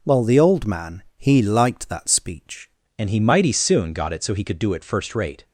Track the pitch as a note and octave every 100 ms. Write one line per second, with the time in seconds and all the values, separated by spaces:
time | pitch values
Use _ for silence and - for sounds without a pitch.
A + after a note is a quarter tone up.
0 | - C3+ A2+ C3 E3+ F#3 A2+ E2+ E2 F2+
1 | - _ C#3 C#3 G2+ A2 B2 - - D#2+
2 | - - - D#2+ _ - - _ _ -
3 | G2+ G#2+ G#2+ E3 F3 G#2+ - F3 E2 D#2+
4 | D#2 E2 - G2+ G2 E2+ G#2+ E2+ - G#2
5 | - A#2 E2+ C#2 _